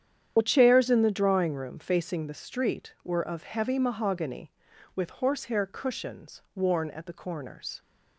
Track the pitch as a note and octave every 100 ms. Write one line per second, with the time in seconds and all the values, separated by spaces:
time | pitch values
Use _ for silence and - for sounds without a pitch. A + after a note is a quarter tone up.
0 | _ _ _ A3+ A3 C#4+ A#3+ B3+ B3 A#3+
1 | A3 G3 G3 F#3+ E3+ C#3 C3 C#3+ - F3+
2 | - E3+ D3+ D3+ - A#3+ B3+ C#3+ - _
3 | - F3 - E3 - A3 A3 C4 B3+ G#3
4 | G#3 F3+ D3+ A#2+ - _ _ - - -
5 | F3 - B3+ C#4+ - A3 F#3+ - C4 -
6 | C3 G2+ D3+ - _ - F#3 F3 D#3 D#3
7 | E3 E3 F#3 D#3+ B2 G#2+ - - _ _
8 | _